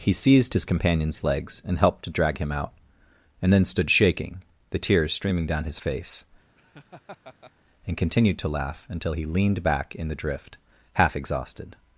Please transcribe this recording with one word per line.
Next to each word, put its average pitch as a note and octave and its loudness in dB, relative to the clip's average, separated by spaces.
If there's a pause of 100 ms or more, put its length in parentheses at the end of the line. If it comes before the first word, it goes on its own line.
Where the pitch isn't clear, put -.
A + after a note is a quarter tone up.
He G2+ 2
seized C3+ 6
his - 2
companion's E2 0
legs D2 -2
and F2+ -4
helped F2+ 4
to - -10
drag D#2 -2
him D2 -4
out, C#2+ -6 (680)
and F#2 4
then F#2+ 6
stood F2 0
shaking, - 0 (300)
the F#2 -4
tears F2 2
streaming F2+ -2
down D2+ -2
his D#2 -6
face, - -6 (1600)
and E2+ -4
continued F#2+ 2
to D#2+ -4
laugh C#2+ -6
until E2+ -4
he D#2+ -4
leaned F2+ 0
back C#2+ -2
in D#2+ -6
the D2+ -4
drift, - -8 (380)
half F2 2
exhausted. C#2 -8 (200)